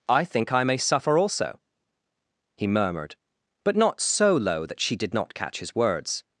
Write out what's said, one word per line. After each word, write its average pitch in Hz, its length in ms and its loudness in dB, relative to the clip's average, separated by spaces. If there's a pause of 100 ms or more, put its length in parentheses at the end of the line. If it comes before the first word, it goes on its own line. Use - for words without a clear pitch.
"I 135 140 4
think 117 280 0
I 127 120 4
may 131 140 2
suffer 151 400 2
also," 175 420 -2 (960)
he 104 120 -2
murmured, 92 480 -2 (480)
but 196 120 0
not 214 260 2
so 202 340 2
low 87 300 0
that - 140 -12
she - 160 -2
did 95 180 -4
not 107 200 -4
catch - 260 -8
his - 160 -12
words. 95 480 -2 (160)